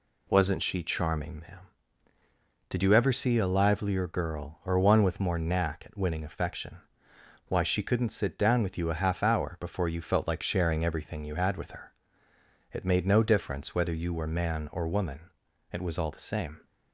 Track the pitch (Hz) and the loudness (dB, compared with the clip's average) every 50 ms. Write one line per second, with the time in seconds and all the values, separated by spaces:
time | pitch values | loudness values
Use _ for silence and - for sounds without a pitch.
0 | _ _ _ _ _ _ 104 98 95 92 95 - - - - 90 82 - - - | _ _ _ _ _ _ 4 6 6 6 2 0 -2 -4 -4 -4 -4 -4 -2 0
1 | 90 82 80 78 76 78 78 76 76 - - - - - _ _ _ _ _ _ | 0 0 0 -2 -4 -6 -10 -12 -12 -14 -16 -18 -20 -20 _ _ _ _ _ _
2 | _ _ _ _ _ _ _ _ _ _ _ _ _ _ - 90 95 95 104 113 | _ _ _ _ _ _ _ _ _ _ _ _ _ _ -2 2 4 6 6 6
3 | 120 135 123 - - 127 120 113 101 92 92 95 98 104 104 - 104 101 98 92 | 6 4 2 2 2 2 2 2 2 2 2 4 4 4 2 2 0 -2 0 -2
4 | 92 85 - 90 85 80 78 76 73 73 80 _ _ 90 92 92 92 101 107 110 | -2 -2 -2 -2 -2 -2 -4 -6 -8 -10 -12 _ _ 0 2 4 6 6 6 6
5 | 104 92 - - 98 90 85 82 80 82 90 92 85 76 73 - - - - 101 | 6 4 2 0 -2 -2 0 0 0 0 0 0 0 -2 -4 -8 -16 -14 -6 -2
6 | 98 87 82 78 78 76 - - 90 87 - - - 87 87 - _ _ _ _ | -2 -2 -2 -4 -6 -10 -4 -4 -4 -4 -4 -8 -10 -10 -12 -16 _ _ _ _
7 | _ _ - - - - - _ _ _ 92 90 85 - - - 101 - 123 117 | _ _ -20 -20 -20 -20 -20 _ _ _ 0 0 0 0 -2 -2 0 -2 -2 0
8 | 123 110 - - 104 90 - - 101 107 123 123 107 90 - - 85 82 80 78 | 0 -4 -2 -2 -4 -4 0 0 2 2 2 2 0 -2 -2 -2 -2 -2 -2 0
9 | 95 92 90 - - 110 117 95 76 76 80 - - 87 - - 87 85 82 85 | 0 0 0 0 0 0 2 0 -2 -4 -6 -8 -10 -8 -4 -2 -2 -2 -2 -4
10 | 82 - 92 82 - - 82 - - - - 95 87 82 80 78 82 85 80 80 | -2 0 0 0 0 0 -4 -2 -4 -2 2 2 2 2 2 2 0 0 -2 -2
11 | 76 - - 76 73 76 76 85 92 95 95 87 - - - - - - _ _ | -6 -6 -8 -8 -6 -6 -2 -2 -2 -2 -2 -4 -10 -12 -14 -18 -18 -20 _ _
12 | _ _ _ _ _ _ _ _ _ _ _ _ _ _ - 87 - 92 92 92 | _ _ _ _ _ _ _ _ _ _ _ _ _ _ -10 -6 0 2 2 2
13 | 85 95 101 110 110 107 107 98 - - 69 71 - - - 90 87 85 82 80 | 4 4 4 4 6 4 2 0 0 -4 -8 -6 -6 -4 -2 -2 0 0 -2 -2
14 | 82 87 85 82 80 80 80 87 85 82 80 78 76 73 - 87 85 82 87 101 | -2 -2 -2 -2 -2 -2 0 0 0 0 -2 -4 -6 -6 -4 -4 -4 0 0 -2
15 | 98 78 69 73 82 - _ _ _ _ _ _ _ _ - 90 92 87 82 - | -2 -2 -6 -10 -14 -20 _ _ _ _ _ _ _ _ -8 -4 -4 -2 -2 -2
16 | 82 78 - - - - 107 107 90 73 78 - - _ _ _ _ _ | -2 -4 -4 -6 -8 -6 -4 -4 -4 -6 -10 -14 -20 _ _ _ _ _